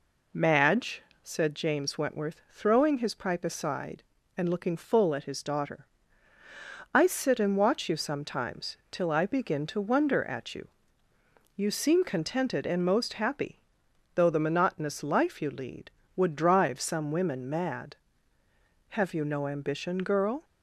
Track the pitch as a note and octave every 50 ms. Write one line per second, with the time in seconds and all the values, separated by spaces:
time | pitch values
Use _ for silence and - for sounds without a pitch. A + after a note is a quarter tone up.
0 | _ _ _ _ _ _ - E3 E3 E3 D#3 C#3+ C#3 D3 F#3 A#3+ - - - -
1 | _ _ _ _ _ - - - E3 D3+ D3 - - D#3+ D3+ D3 C#3+ C#3 - -
2 | D3 - - - D3+ D#3 E3 - _ _ _ - - G#3 A3 B3 D4 D#4 D4 B3
3 | A#3 G#3 - _ - G3 F3 F3 - E3+ - - - D#3 C3+ C3 C#3 D3 - -
4 | _ _ _ _ _ _ _ - F3 E3+ F3 E3+ - F#3 E3+ E3 - - - A3+
5 | G#3 E3+ D3 C#3 - - C3+ - - D3 C#3+ D3 C#3+ C#3+ - - - _ _ _
6 | _ _ _ _ _ _ _ _ - - - - - - - - - _ - C4
7 | E4+ F4+ - - - C#4 B3+ - G#3 G3+ G3 G3 G3+ A3+ D4+ - - - E3 D#3
8 | - - D3 C#3+ D3 - - C#3+ B2 G2+ - - - - - _ _ _ - -
9 | F#3 E3 D3+ D#3 F3 G#3 - C4+ A#3+ - D#3+ C#3 D3+ D#3 - G#3 G3+ G3 B3 C#4+
10 | D4+ C#4+ C4+ D#3 - - C3 A#2 - - - - - - _ _ _ _ _ _
11 | _ _ _ _ _ _ _ _ _ _ _ - G3 G#3 - - - C#4+ D#4+ F4+
12 | F4+ - - E3 D#3+ - - B3+ B3+ - - C#3+ C#3 - F3 F3+ F3 F3+ F#3+ A#3
13 | A#3+ - - - G#3+ A#3 C#4+ - - - - _ _ _ _ _ _ _ _ _
14 | _ _ _ - F3 E3+ D3+ D#3 D#3 D#3 E3 F3 F3+ F#3 - - D3+ D3 - -
15 | - C#3+ D#3+ A3+ D#4+ F4+ - - D#3+ C#3+ C3+ C3+ C3 A#2 D#2 - - - _ _
16 | _ _ _ - F#3 F3 D3 B2+ D#3 F3 F#3 G3 F3+ C3+ B2+ - - - F3 D#3+
17 | D3+ D3 D3+ F3 F#3+ E3+ C3 C3 B2+ C3 D3+ E3 F3+ D#3+ B2 B2 C3 D3 - _
18 | _ _ _ _ _ _ _ _ _ _ _ _ _ _ _ _ _ _ - A3+
19 | G3 E3+ - D#3+ D3 D3 D3 D3 C#3+ C#3 C#3+ C#3+ C#3 C#3+ C#3+ - - F3+ F3+ F#3
20 | F#3 - G3+ G3 G3 G#3 A#3+ D#4 _ _ _ _